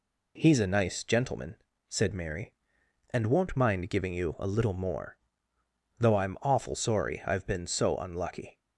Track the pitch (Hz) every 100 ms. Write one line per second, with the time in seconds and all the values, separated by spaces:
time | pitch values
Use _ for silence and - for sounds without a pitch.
0 | _ _ _ - 160 139 95 101 87 -
1 | - 113 127 58 69 - _ _ _ -
2 | 98 95 82 78 107 _ _ _ _ _
3 | _ 123 110 156 185 131 123 95 92 101
4 | 92 87 87 - 98 107 117 92 92 69
5 | 50 - _ _ _ _ _ _ _ _
6 | 117 104 95 95 139 131 - - - 104
7 | 64 - - 95 - 95 87 - 107 76
8 | 90 87 87 - - _ _